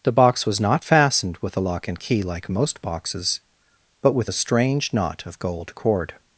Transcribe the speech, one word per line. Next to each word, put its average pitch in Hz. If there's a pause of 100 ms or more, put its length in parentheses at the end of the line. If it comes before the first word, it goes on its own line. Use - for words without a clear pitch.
The 131
box 123
was 104
not 107
fastened 139
with 98
a -
lock 90
and 90
key 107
like 87
most 107
boxes, 87 (600)
but 139
with 117
a 95
strange 131
knot 90
of 87
gold 87
cord. 95 (220)